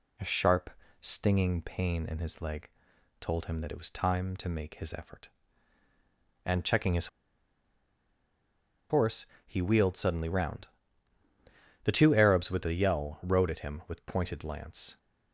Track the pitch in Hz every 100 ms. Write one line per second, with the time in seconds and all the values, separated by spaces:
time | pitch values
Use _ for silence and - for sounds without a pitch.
0 | _ _ 95 - 90 90 - - - _
1 | - - 104 98 90 87 - - 90 85
2 | 80 78 82 - 78 78 - _ _ _
3 | _ _ - 82 - 78 80 - - -
4 | 113 90 92 92 90 82 76 - 80 -
5 | - - - _ _ _ _ _ _ _
6 | _ _ _ _ - 90 - 110 98 87
7 | - _ _ _ _ _ _ _ _ _
8 | _ _ _ _ _ _ _ _ _ 151
9 | 113 - - - _ 95 90 110 95 -
10 | 98 85 82 92 82 - - _ _ _
11 | _ _ _ _ - _ _ _ - -
12 | 156 107 107 92 - 92 82 85 95 80
13 | 73 76 90 92 90 78 73 73 - 85
14 | - 95 87 76 78 73 76 - - -
15 | _ _ _